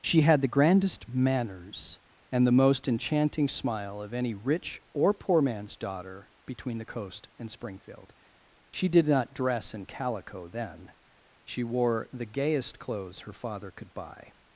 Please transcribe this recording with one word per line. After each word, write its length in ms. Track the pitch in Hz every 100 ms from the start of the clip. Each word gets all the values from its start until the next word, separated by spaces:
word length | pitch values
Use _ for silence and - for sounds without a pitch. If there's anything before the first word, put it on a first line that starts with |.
"She 200 | - 165
had 200 | 156 147
the 60 | 131
grandest 600 | 139 151 190 190 - -
manners 920 | 127 131 131 113 92 90 - - - _ _ _
and 140 | 123
the 60 | 127
most 360 | 123 135 135 -
enchanting 600 | 117 - 151 151 - 143
smile 540 | - 135 110 101 104
of 120 | 104
any 200 | 120 123
rich 480 | 101 117 170 - - _
or 200 | 143 170
poor 280 | 208 - 170
man's 360 | 139 107 104 -
daughter 520 | 104 92 92 95 - _
between 320 | - 127 131 113
the 80 |
coast 440 | 110 120 98 - - -
and 140 | 113
Springfield. 640 | - 113 95 - - 95 _ _ _ _ _ _
She 160 | - 185
did 200 | 170 151
not 260 | 139 117
dress 400 | - 127 120 -
in 120 | 107
calico 640 | 78 - 127 107 - 98 85
then. 440 | 107 107 82 98 _ _ _ _ _
She 200 | - -
wore 440 | 117 120 120 113 -
the 120 | 123
gayest 540 | 113 120 147 151 - -
clothes 400 | - 107 92 -
her 120 | -
father 380 | 98 117 101 98
could 220 | - 92
buy. 380 | - 78 - - _ _